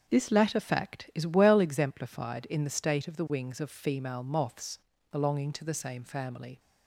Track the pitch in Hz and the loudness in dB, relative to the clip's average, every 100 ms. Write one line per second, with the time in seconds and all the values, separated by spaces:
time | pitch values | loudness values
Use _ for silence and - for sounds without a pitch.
0 | _ 320 - 208 214 220 - - - - | _ 0 4 4 4 0 -2 -2 -2 -12
1 | - - 165 175 208 214 170 139 139 - | -10 -6 2 8 8 8 4 2 -2 -2
2 | 131 - 120 123 - 160 143 - 160 147 | -10 -6 -6 -8 -4 -2 -2 -2 0 0
3 | 151 156 156 143 127 123 139 - 151 135 | -2 -6 -4 -4 -4 -8 -10 -4 -4 -2
4 | 131 123 127 156 120 - - - _ _ | -6 -8 -4 -2 -2 -6 -14 -14 _ _
5 | _ 147 143 147 139 143 156 151 127 123 | _ -2 0 0 -4 -6 -6 -6 -8 -10
6 | 120 143 131 123 123 131 _ _ | -8 -8 -6 -10 -14 -16 _ _